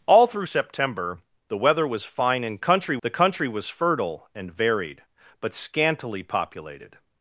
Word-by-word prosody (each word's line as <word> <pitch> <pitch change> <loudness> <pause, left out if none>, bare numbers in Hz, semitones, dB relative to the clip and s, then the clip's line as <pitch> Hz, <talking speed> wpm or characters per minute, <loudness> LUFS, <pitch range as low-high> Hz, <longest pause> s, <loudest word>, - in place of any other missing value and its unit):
All 240 - +10
through 205 -6 -6
September 120 - -2 0.3
the - - -4
weather 155 +8 +4
was 110 -6 -5
fine 125 -1 0
and 110 -3 -7
country. 175 - +2
The 120 - -2
country 175 -2 +2
was 105 -3 -6
fertile 170 -1 -2
and 95 -4 -11
varied, 105 -6 -1 0.4
but - - -5
scantily 150 -11 0
populated. - - -7
130 Hz, 150 wpm, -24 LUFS, 105-165 Hz, 0.4 s, All